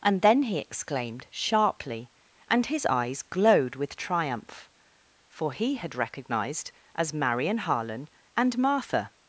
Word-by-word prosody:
And 200 -2 +4
then 225 +7 +7
he 215 - -2
exclaimed 125 -5 -5
sharply, 140 - 0 0.4
and 235 +1 +4
his 305 +1 -2
eyes 125 +2 +1
glowed 185 - +4
with 140 0 -5
triumph, 160 - -3 0.6
for 155 -3 -4
he 245 - -1
had - - -8
recognized - - -3 0.2
as 165 -2 -1
Marion 140 - +1
Harlan 115 - -2 0.3
and 245 +1 +2
Martha. 270 +1 +1
165 Hz, 130 wpm, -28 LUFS, -, 0.6 s, then